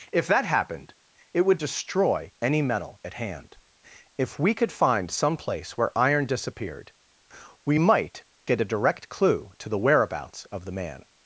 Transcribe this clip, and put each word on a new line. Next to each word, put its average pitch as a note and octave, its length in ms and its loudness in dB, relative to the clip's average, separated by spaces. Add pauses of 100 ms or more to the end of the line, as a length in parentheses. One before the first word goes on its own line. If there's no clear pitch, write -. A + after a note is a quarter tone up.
(100)
If E3+ 160 0
that A3+ 180 2
happened, F#2+ 500 -2 (380)
it E3+ 80 2
would F#3 180 4
destroy C#3 760 -2 (100)
any D3 200 2
metal G#2+ 420 -4
at - 100 -10
hand. F2 440 -10 (600)
If C3 220 -4
we G3 140 2
could A3+ 200 0
find A2 380 0
some D#3 260 0
place F2+ 400 -8
where A#2 220 0
iron C#3 280 2
disappeared, A2+ 640 -6 (760)
we D3+ 120 4
might D#3+ 480 2 (200)
get A#2 160 0
a A2 40 2
direct A2 440 0
clue A2 500 0
to - 100 -12
the G#2+ 100 -2
whereabouts G2+ 680 2
of F#2 180 -10
the F#2 80 -8
man. E2+ 320 -8 (200)